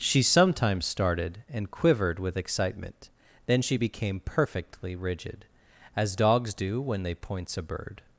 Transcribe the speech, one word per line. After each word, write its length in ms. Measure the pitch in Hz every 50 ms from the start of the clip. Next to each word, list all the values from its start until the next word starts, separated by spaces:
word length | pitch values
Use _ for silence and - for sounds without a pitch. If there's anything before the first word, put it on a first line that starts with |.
| -
She 200 | - - 139 120
sometimes 640 | - - 165 185 190 165 - 120 104 98 92 87
started 560 | - - - 98 90 85 85 85 85 87 104 - - 143
and 160 | 110 101 -
quivered 480 | - - - 165 143 110 98 87 82
with 180 | 90 95 92 87
excitement, 760 | 95 90 - - - 98 92 - - 90 90 - _ - - _ _ _ _ _ _ _
then 160 | - 123 127
she 160 | 127 - 135
became 480 | 117 117 110 - - 113 101 95 95 _
perfectly 720 | - - - 147 - - 95 85 _ - - - 90 90
rigid, 520 | 90 92 90 90 85 - - - 101 - _ _ _ _ _ _ _ - - _
as 200 | 107 107 104
dogs 400 | 95 95 110 107 113 123 123 110
do 280 | - - 98 95 104 123
when 220 | 139 135 107 98
they 120 | 90 87 85
points 420 | _ - - 101 92 90 - -
a 60 | 98
bird. 380 | 82 - 80 76 - - 101 - - _ _